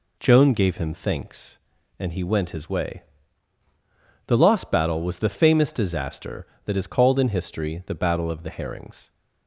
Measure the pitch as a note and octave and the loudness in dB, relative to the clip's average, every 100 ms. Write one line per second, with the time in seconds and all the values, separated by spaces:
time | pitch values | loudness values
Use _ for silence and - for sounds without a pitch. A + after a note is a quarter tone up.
0 | _ _ - B2 C#3+ G#2+ F#2+ - E2 D#2+ | _ _ 6 6 6 4 2 2 -4 -4
1 | G#2 D2+ - - - - _ _ _ _ | -4 -4 -6 -16 -18 -20 _ _ _ _
2 | F#2+ E2 F2+ G#2 F2+ D#2+ D2 F#2 D#2 - | -6 -4 0 0 -2 -6 -4 -4 -4 -10
3 | _ _ _ _ _ _ _ _ _ _ | _ _ _ _ _ _ _ _ _ _
4 | _ _ - A#2 F3 A3 - F2 D#2+ E2 | _ _ -2 4 4 4 0 0 0 -2
5 | F2 - G#2+ - D#3+ D#3+ D3+ - F#2+ E2 | -4 -2 -4 2 2 4 0 0 -2 -2
6 | C2+ - - A1 - _ - G2 - - | -6 -8 -12 -12 -16 _ -4 -4 -2 2
7 | B2+ C3+ C3 G2 - - D#2 E2 - E2 | 2 4 0 0 -4 -4 -4 -6 -8 -2
8 | F2+ E2+ E2+ D#2+ E2 - C2+ G#1 - - | 0 0 -2 -4 -8 -8 -8 -8 -14 -18
9 | - _ _ _ | -20 _ _ _